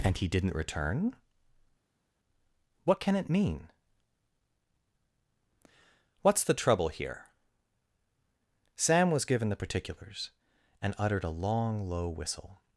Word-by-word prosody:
And 95 -2 +2
he 95 - -1
didn't 95 0 0
return? 80 - -2 1.7
What 190 +1 +4
can 195 - +2
it 185 -5 -2
mean?" 170 - 0 2.5
"What's - - +6
the - - +4
trouble - - +3
here?" - - -9 1.4
Sam 175 +3 +6
was 150 -5 +2
given 115 -5 +1
the 100 - -5
particulars, - - -6 0.5
and 100 0 -3
uttered 105 -2 0
a 80 -1 -5
long, 110 +1 -1
low 85 -1 -4
whistle. 90 +3 -7
100 Hz, 110 wpm, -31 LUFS, 85-145 Hz, 2.5 s, What's